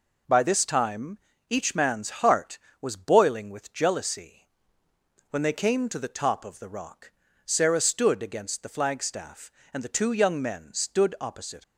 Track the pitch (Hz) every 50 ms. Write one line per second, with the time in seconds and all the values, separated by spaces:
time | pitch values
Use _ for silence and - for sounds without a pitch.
0 | _ _ _ _ _ - 127 127 127 160 196 - - - 151 131 120 107 104 107
1 | 127 160 202 - _ _ _ _ _ _ 233 262 - - - 170 147 135 120 107
2 | 107 - - - - 233 143 98 80 _ - - _ _ _ _ - 131 107 95
3 | - - 165 220 208 147 117 110 104 101 101 104 _ - _ - 151 180 190 139
4 | 104 - - 101 87 78 _ _ _ _ _ _ _ _ _ _ _ _ _ _
5 | _ _ _ _ _ _ - 143 147 151 151 - 202 214 247 262 254 226 - 143
6 | 123 120 _ - 143 131 107 - - 101 87 - 110 95 98 101 85 80 - _
7 | - - _ _ _ _ _ _ _ - - - 160 160 165 165 - - - -
8 | 240 208 131 98 113 101 - 110 101 101 - - - 139 - 151 143 139 139 131
9 | - - - 104 82 - - - - - _ _ _ _ - 139 123 123 - -
10 | 208 233 240 208 208 185 170 147 131 120 101 85 80 73 - - - - _ 190
11 | 196 190 - - 131 120 - - - - - 82 _ _ _